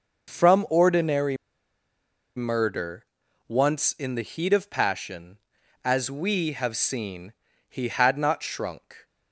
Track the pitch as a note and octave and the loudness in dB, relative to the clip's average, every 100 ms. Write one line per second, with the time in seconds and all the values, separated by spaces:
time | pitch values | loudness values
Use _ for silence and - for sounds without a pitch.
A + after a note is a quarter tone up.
0 | _ _ - - F3 G3 F#3 E3 F3+ E3+ | _ _ -20 4 6 6 4 4 4 4
1 | D#3+ C#3+ C#3+ C3+ _ _ _ _ _ _ | 2 0 -2 -4 _ _ _ _ _ _
2 | _ _ _ B2 A#2+ A#2 A2 G2 E2+ F2+ | _ _ _ -6 -2 0 0 -2 -8 -10
3 | _ _ _ _ _ A#2 C#3+ D3+ - - | _ _ _ _ _ 2 2 2 -4 -4
4 | C3+ A#2+ A2 - F3 G3 - C3 G#2 F#2 | -4 -4 -6 -4 0 0 0 -2 -2 -2
5 | - F2+ F2 G2+ _ _ _ _ B2+ C3 | -8 -12 -14 -20 _ _ _ _ -2 0
6 | C3 C#3 G3 G3 D#3+ C3 B2 A2+ - B2+ | -2 -4 -2 0 -2 -4 -6 -4 -4 -4
7 | G#2 F2+ F#2 _ _ _ _ - A#2+ - | -6 -8 -14 _ _ _ _ -6 -6 4
8 | B2+ C3+ D3 - - - G2 D#2+ _ - | 2 4 0 -2 -6 -6 -6 -8 _ -20
9 | _ _ _ | _ _ _